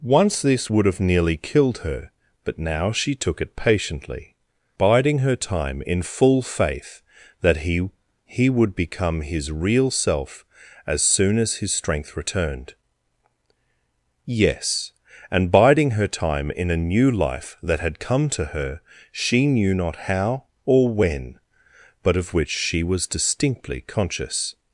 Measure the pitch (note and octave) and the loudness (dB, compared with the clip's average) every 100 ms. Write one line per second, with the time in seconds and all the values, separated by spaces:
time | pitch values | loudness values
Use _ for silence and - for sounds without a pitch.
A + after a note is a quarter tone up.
0 | A#2+ C#3+ G3+ - C#3+ B2+ - G#2+ G2+ F2+ | 4 4 4 2 2 2 2 4 4 2
1 | F#2 F2+ E2+ D#2+ - D3 C3+ A2 D#2+ C2 | 2 4 2 0 0 2 2 0 -6 -8
2 | - _ _ _ - - D#2+ D#2 F#2 A2+ | -10 _ _ _ -10 -4 -4 -2 -2 -2
3 | - C3+ - D#2+ D#2 - B2 G#2 - D2 | -4 -4 -4 -4 -8 -2 0 2 0 -8
4 | - B1+ - _ _ _ _ - G2 A#2+ | -8 -12 -12 _ _ _ _ 0 4 4
5 | C#3+ D3 C3+ B2 - F2 C#2+ C2+ - F2 | 2 0 0 -2 -4 -4 -4 -6 -2 -2
6 | F2 - C3 C3+ B2 - E2 C2+ - - | -2 4 4 4 0 -2 -2 -2 -12 -20
7 | _ _ - _ F2+ D#2 E2+ E2+ F#2+ _ | _ _ -20 _ 2 2 0 -2 -2 _
8 | _ _ _ - C3 B2 A2 F#2 E2 - | _ _ _ 0 2 4 0 0 -6 -2
9 | F2 E2 D2+ E2 D2 D#2 F#2 B2 C3 - | -2 -2 -4 -6 -6 -4 0 2 0 0
10 | - D2+ C2 - _ _ - - - D2+ | -2 -2 -4 -14 _ _ -20 -16 -6 -2
11 | - - G2 A2 A2 - G2+ - - D2+ | 0 2 2 2 -2 -4 -6 -4 -4 -4
12 | - - - G2 D#2+ B1+ B1+ _ _ _ | -6 -10 -6 -4 -4 -6 -14 _ _ _
13 | _ _ _ _ _ _ _ _ _ _ | _ _ _ _ _ _ _ _ _ _
14 | _ _ - A#2 F2+ - - - - _ | _ _ -6 2 2 2 -6 -6 -8 _
15 | _ - - F#2 F2+ G2 A#2+ D3+ D3 G#2+ | _ -20 -4 0 4 6 6 6 2 0
16 | G2+ - E2 D2 C#2+ - F2+ E2 E2+ G2+ | -2 -2 -2 -2 -4 -4 -2 0 0 2
17 | C3+ A2 C#2+ B1+ - - E2+ D#2 E2+ D#2 | 2 2 -2 -4 -12 -10 -4 -2 -2 -8
18 | - B2+ D3+ - D#2 D2+ C2+ C2+ _ - | -2 0 0 -2 -6 -4 -6 -8 _ -20
19 | - - - B2 C#3+ B2+ G2 F#2 E2+ D#2+ | -18 -8 0 2 4 2 2 2 -2 -4
20 | - F#2+ G2+ C3+ _ _ - C3 B2 G#2+ | -4 -2 0 -4 _ _ 2 4 4 2
21 | F#2 C#2 B1 B1+ _ _ _ _ - _ | 0 0 -8 -16 _ _ _ _ -20 _
22 | F#2+ F2+ F2 E2+ D2+ - - E2+ E2+ F#2 | 0 0 0 -2 -2 -4 -2 -2 0 -2
23 | - - - - C#3+ B2 - B1+ - - | -2 -4 -4 0 -2 -2 -8 -10 -6 -4
24 | F#2 - B1 - - - _ | -4 -4 -6 -6 -8 -12 _